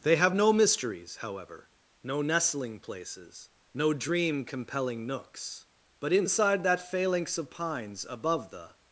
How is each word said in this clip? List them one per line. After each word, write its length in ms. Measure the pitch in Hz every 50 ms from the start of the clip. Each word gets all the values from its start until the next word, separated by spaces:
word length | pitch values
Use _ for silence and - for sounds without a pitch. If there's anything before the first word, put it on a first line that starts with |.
| -
They 120 | 147 165
have 200 | 151 180 185 180
no 200 | 196 208 220 214
mysteries, 640 | 214 220 - - - - 117 98 85 85 - -
however, 500 | - - 110 98 98 87 82 82 80 - _ _ _ _ _ _ _
no 200 | - 127 139 147
nestling 580 | 147 147 160 170 160 - - 143 131 117 110 101
places, 720 | - - 104 92 87 - - 92 87 82 - - - - _ _ _ _ -
no 180 | 127 151 151
dream 540 | 151 139 117 139 170 175 170 165 151 139 123
compelling 600 | - - 131 120 - - 139 131 127 117 113 113
nooks. 600 | 123 135 117 - - - - - - - - - _ _ _ _ _ _ _
But 140 | 143 147 175
inside 500 | 196 185 - - - 214 202 196 190 170
that 260 | 185 180 175 - -
phalanx 480 | - 185 185 185 180 180 170 - -
of 140 | - 151 -
pines 560 | - - 170 165 156 131 110 104 101 98 - -
above 420 | 127 113 127 165 165 147 110 90
the 280 | 98 90 82 90 - _ _ _